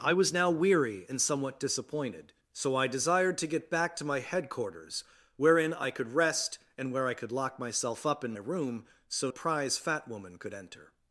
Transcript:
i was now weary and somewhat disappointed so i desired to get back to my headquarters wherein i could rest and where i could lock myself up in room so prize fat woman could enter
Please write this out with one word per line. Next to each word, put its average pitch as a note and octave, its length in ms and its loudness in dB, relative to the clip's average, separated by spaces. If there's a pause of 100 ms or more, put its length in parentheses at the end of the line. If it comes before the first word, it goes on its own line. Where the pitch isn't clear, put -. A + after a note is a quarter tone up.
i D3 100 4
was F3 200 4
now F3 160 4
weary D#3 600 4
and C3 120 -2
somewhat C#3 380 0
disappointed C3 720 -4 (200)
so C3+ 220 0
i C3 120 4
desired F3 500 2
to E3 100 -2
get D#3 220 -2
back E3 280 0
to - 60 -6
my C#3+ 160 0
headquarters A2+ 840 -4 (340)
wherein D#3+ 380 6
i - 160 -4
could A#2+ 240 -6
rest D#3+ 420 2 (180)
and C3 160 -6
where C3 160 0
i B2 60 0
could A#2 180 -6
lock C3 280 -4
myself A#2+ 440 -4
up D3 200 0
in A#2 140 -4
room A#2+ 500 -4 (200)
so - 240 -2
prize C#3+ 500 -2
fat D#3 300 -4
woman G2 300 -12
could G2+ 160 -10
enter F2+ 400 -16 (180)